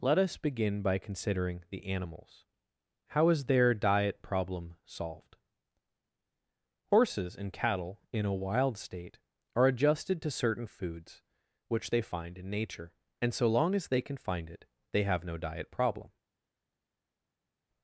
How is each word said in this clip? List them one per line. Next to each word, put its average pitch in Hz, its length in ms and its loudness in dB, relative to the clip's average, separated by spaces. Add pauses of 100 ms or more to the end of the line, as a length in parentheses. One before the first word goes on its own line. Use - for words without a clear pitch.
Let 139 140 4
us 185 180 2
begin 110 460 0
by 98 160 2
considering 92 720 -2
the 90 160 -8
animals. 92 580 -4 (640)
How 160 200 4
is 151 160 2
their 123 300 6
diet 101 480 2
problem 90 600 -2
solved? - 540 -10 (1500)
Horses 107 480 2
and 98 180 -6
cattle 95 480 -2 (100)
in 107 140 0
a 98 80 0
wild 107 460 0
state - 400 -12 (360)
are 127 120 6
adjusted 147 560 2
to 151 80 -2
certain 113 340 0
foods 85 560 -10 (460)
which - 240 -2
they 120 100 2
find 87 380 -6
in 92 100 -10
nature, 104 460 -6 (260)
and 120 100 2
so 120 160 2
long 139 280 4
as 190 140 -4
they 127 120 0
can 139 160 -8
find 87 320 -4
it, - 160 -16 (260)
they 104 120 2
have 92 220 0
no 85 100 -6
diet 82 340 -6
problem. 113 420 -4 (1700)